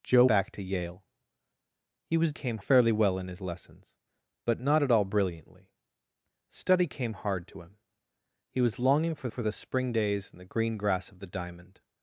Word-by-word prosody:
Joe 125 0 +6
back 105 -5 +3
to 100 - -8
Yale. 90 -1 -5 1.0
He 165 - 0
was 165 -1 +2
came 125 -6 -4
fairly 115 +2 +5
well 105 -4 +2
in 95 0 -6
his 90 +2 -9
lessons, 90 -1 -9 0.5
but 115 - +1
not 145 +3 +3
at 130 - +1
all 110 -3 +6
brilliantly. 95 -5 -3 0.8
Study 180 -2 +2
came 120 -6 -4
hard 95 -4 -3
to - - -12
him. 95 +5 -20 0.7
He 130 - -1
was 120 +1 +1
longing 150 +6 +3
for 135 -3 -6
for 120 +1 -6
the 110 -2 0
Spring 130 +2 -3
days 100 -3 0
and - - -19
the 90 - -13
green 115 +3 -1
grass 100 -3 -1
of 95 -1 -22
the 100 - -8
diamond. 90 0 -9
105 Hz, 185 wpm, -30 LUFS, 95-125 Hz, 1.0 s, Joe